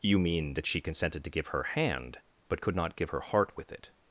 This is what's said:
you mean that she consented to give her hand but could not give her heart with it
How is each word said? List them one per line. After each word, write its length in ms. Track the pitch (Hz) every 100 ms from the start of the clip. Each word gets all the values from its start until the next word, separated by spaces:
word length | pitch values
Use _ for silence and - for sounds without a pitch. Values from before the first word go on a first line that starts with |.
you 180 | 104 101
mean 360 | 87 85 76
that 120 | 69 -
she 140 | 87
consented 440 | 82 78 82 78
to 60 | 71
give 180 | 78 -
her 160 | 71
hand 540 | - 147 156 67 62 64 _ _ _
but 140 | 82
could 140 | -
not 200 | 90 82
give 160 | - 80
her 120 | 69
heart 360 | - 104 101 -
with 160 | -
it 180 | - - _ _